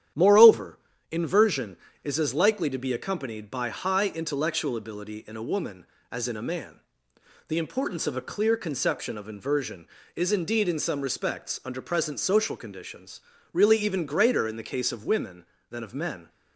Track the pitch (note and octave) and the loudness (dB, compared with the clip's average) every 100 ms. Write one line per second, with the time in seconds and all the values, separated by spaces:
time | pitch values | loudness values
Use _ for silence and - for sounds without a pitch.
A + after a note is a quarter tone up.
0 | _ C#3+ F#3+ G#3 A3+ D#3+ F2+ - _ _ | _ 2 6 12 12 10 -4 -14 _ _
1 | _ E3 D#3 G3 A3 C#3+ G#2+ F2+ - _ | _ -4 2 4 4 2 -6 -10 -20 _
2 | D3 C#3 D3 C3 G3+ G#3+ D#3 C3 C3 A#2 | -6 -2 -2 2 2 2 -4 -2 -4 -4
3 | - F#3+ C3 G#2+ G#2+ C3 A#2+ G#2+ F#3 F#3+ | -4 -6 -6 -10 -8 -6 -6 -4 -2 0
4 | G3+ D#3+ E3 C#3 D#3 - D3 A#2 A2 G#2 | -2 -4 -6 -2 -2 -2 -4 -4 -6 -10
5 | G#2 G#2+ G#2+ A2 A#2+ G3 C3 F#2 - _ | -8 -10 -10 -8 -4 -4 -4 -10 -20 _
6 | _ B2 A#2+ G#2+ B2 F3 F2+ - _ _ | _ -8 -6 -6 -6 -6 -8 -18 _ _
7 | _ _ _ - _ D#3+ D#3+ - C4+ F3+ | _ _ _ -20 _ -4 -2 -2 -4 -2
8 | - C3 - - A3 A3+ F3 C3+ F3 D3 | -4 -4 -6 -2 0 0 -2 -2 -2 -2
9 | - A2 G2+ G2+ C3+ D3 B2 F#2 E2+ - | -6 -8 -8 -8 -2 -2 -2 -12 -16 -20
10 | - - F3 G3 E3 A3+ F#3 D#3+ F3 C#3+ | -14 -4 -2 0 0 0 0 0 -2 -2
11 | C3+ - F3+ F#2 - - B2+ B2 - E3+ | -2 -2 -4 -6 -8 -8 -6 -8 -2 -2
12 | D#3 B2 - G#3 G#3 B2 G#2+ F#2+ F2 G2 | -2 -4 2 2 0 -8 -10 -12 -14 -16
13 | F#2 - _ _ _ E3 G#3 A3 G#3 F#3 | -18 -20 _ _ _ 2 6 6 4 -2
14 | C#3+ D#3 A#3 D#3+ A2 A2 G#2+ B2+ B2 A2+ | -2 2 4 2 0 -4 -6 -4 -4 -6
15 | A2 G#3+ G#2+ F2+ - _ _ A#2+ G#2+ B2+ | -2 -2 -2 -12 -20 _ _ -12 -8 -6
16 | E3 F#2+ E2 _ _ | -6 -6 -14 _ _